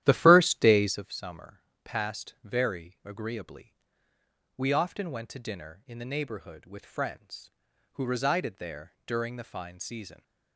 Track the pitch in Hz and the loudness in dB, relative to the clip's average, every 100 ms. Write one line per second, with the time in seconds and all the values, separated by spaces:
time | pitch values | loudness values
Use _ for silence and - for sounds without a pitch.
0 | - 131 165 180 170 - 117 104 104 - | 4 6 10 10 8 6 6 8 4 -4
1 | 98 - 92 85 82 - _ _ - 117 | -10 -10 -10 -12 -18 -20 _ _ -8 -6
2 | 107 110 - _ 104 120 123 90 82 _ | -6 -8 -16 _ -6 -2 -2 -4 -10 _
3 | - 104 110 117 90 71 - _ _ _ | -14 -8 -6 -8 -10 -16 -18 _ _ _
4 | _ _ _ _ _ - 135 143 180 - | _ _ _ _ _ -4 0 0 -2 -4
5 | 185 123 113 131 113 95 78 87 - 117 | -6 -6 -8 -10 -8 -8 -10 -16 -14 -10
6 | 123 143 143 104 92 78 92 101 - - | -6 -4 -4 -8 -10 -16 -14 -16 -10 -6
7 | 131 - - - - _ _ _ _ - | -6 -6 -16 -18 -18 _ _ _ _ -6
8 | 123 123 135 175 139 - 87 73 82 _ | -4 0 0 0 -2 -8 -10 -10 -14 _
9 | - 117 117 123 113 98 87 90 - 117 | -4 -4 -2 -8 -10 -10 -12 -12 -10 -10
10 | 95 - _ _ _ | -10 -16 _ _ _